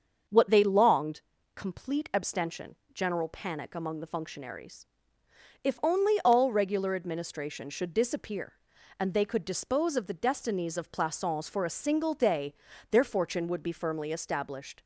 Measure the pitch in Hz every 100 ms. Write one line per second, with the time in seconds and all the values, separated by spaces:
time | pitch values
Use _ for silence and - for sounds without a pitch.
0 | _ _ _ 214 - 208 208 196 233 147
1 | 151 160 _ _ _ - 196 - - 285
2 | 302 202 - 190 170 - - - _ -
3 | 185 175 160 - 202 156 123 170 160 160
4 | 156 165 - - 127 90 62 - - _
5 | _ _ _ _ - _ 269 - 320 370
6 | 392 415 - 240 262 208 196 196 190 190
7 | 175 165 170 - 147 - 135 - 175 185
8 | 247 - - 202 - _ _ _ - -
9 | 190 190 208 226 165 185 - 269 339 277
10 | 190 180 240 285 240 190 170 165 160 -
11 | 160 - 180 156 - 202 170 - 294 302
12 | 320 302 226 160 143 _ - - - 220
13 | 277 196 170 180 170 175 170 165 165 160
14 | 151 160 - 156 139 135 - -